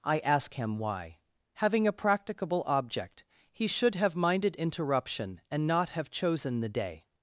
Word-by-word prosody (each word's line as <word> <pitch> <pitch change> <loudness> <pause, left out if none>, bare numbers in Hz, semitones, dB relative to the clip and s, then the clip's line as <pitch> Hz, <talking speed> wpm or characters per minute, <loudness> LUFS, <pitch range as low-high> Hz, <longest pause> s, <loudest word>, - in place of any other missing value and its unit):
I 155 +1 +2
ask 145 -2 +1
him 110 -4 -3
why, 90 -7 -5 0.4
having 215 0 +3
a 205 - +5
practicable 200 -3 0
object, 135 -5 -2 0.3
he 225 - -2
should 240 -1 +3
have 195 -3 +2
minded 180 +2 +2
interruption 140 - -2
and 150 +1 0
not 170 +2 +2
have 155 -6 -5
chosen 140 -6 -1
the 115 - -2
day? 85 -6 -5
155 Hz, 160 wpm, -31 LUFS, 120-190 Hz, 0.4 s, a